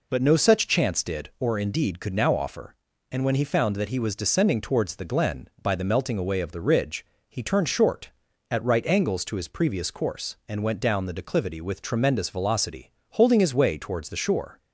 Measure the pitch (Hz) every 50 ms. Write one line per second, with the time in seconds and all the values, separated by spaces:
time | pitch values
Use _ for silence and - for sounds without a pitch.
0 | _ _ 131 123 127 143 160 156 - - 220 214 - - - 175 139 98 85 -
1 | - - 80 76 76 - _ _ 131 117 113 104 101 101 101 160 151 101 85 87
2 | - 104 92 101 117 160 131 73 69 - - - 57 - _ _ _ _ _ _
3 | _ _ - 131 131 135 135 131 147 - - 165 127 107 101 101 104 101 123 131
4 | 113 110 101 - 107 - - 180 208 208 135 110 - - 139 120 101 87 - -
5 | 92 82 120 151 165 104 71 64 - - _ - _ 101 95 87 92 95 107 127
6 | 131 - 117 101 90 95 98 95 87 78 - 85 85 127 160 123 71 76 - -
7 | - _ _ _ _ _ _ 131 117 - - 202 175 - - - 226 139 - -
8 | - - _ _ _ _ _ _ _ _ 117 113 107 123 117 117 - - 180 208
9 | 180 117 95 87 - - 113 95 82 - - - 170 147 101 90 85 - - -
10 | 160 120 - - - - - _ _ - 107 104 104 110 110 90 - 117 107 98
11 | 95 92 85 90 - - - 170 113 90 80 80 82 95 95 - - - 123 117
12 | 123 139 135 113 113 - - 95 92 101 113 107 - 82 71 65 - _ _ _
13 | _ _ - - 226 247 240 220 190 151 123 131 139 104 78 - - - 95 85
14 | 78 - - - - - 190 101 73 - - _ _ _